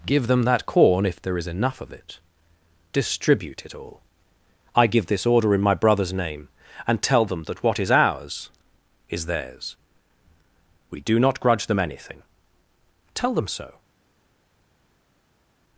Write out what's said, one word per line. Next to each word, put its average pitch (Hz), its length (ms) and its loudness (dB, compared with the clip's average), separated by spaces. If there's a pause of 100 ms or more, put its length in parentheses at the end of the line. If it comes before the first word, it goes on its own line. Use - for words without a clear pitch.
"Give 131 220 0
them 127 160 2
that 120 220 2
corn 101 400 4
if 90 160 -4
there 90 160 -4
is 85 100 -6
enough 101 320 -4
of - 120 -14
it. - 280 -20 (760)
Distribute 104 720 0
it - 100 -16
all. 67 260 -16 (760)
I 120 120 6
give 104 200 2
this - 180 -2
order 113 280 4
in 98 80 2
my 101 140 4
brother's 98 360 2
name; 80 380 -8 (380)
and 117 160 -2
tell 123 200 2
them 90 200 -4
that - 200 -8
what 113 160 0
is 101 120 -2
ours 85 580 0 (600)
is 82 160 -8
theirs. 67 480 -8 (1120)
We 71 120 -12
do 110 180 0
not 131 200 2
grudge 117 280 2
them 104 100 0
anything. 69 460 -6 (920)
Tell 247 220 -2
them 127 120 -2
so." - 280 -12 (2000)